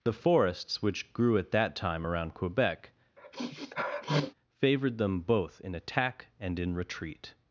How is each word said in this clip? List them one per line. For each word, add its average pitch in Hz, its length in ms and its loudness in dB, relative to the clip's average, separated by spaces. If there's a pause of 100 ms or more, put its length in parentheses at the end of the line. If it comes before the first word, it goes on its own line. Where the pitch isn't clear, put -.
The 117 100 2
forests, 117 680 2
which - 320 -2
grew 117 240 4
at 92 140 0
that 107 240 2
time 82 320 -2
around 85 280 -2
Quebec, 92 580 -2 (1600)
favored 135 420 2
them 98 220 2
both 90 400 0
in 92 160 -8
attack 127 520 -4 (120)
and 90 180 -2
in 87 160 0
retreat. - 640 -8 (160)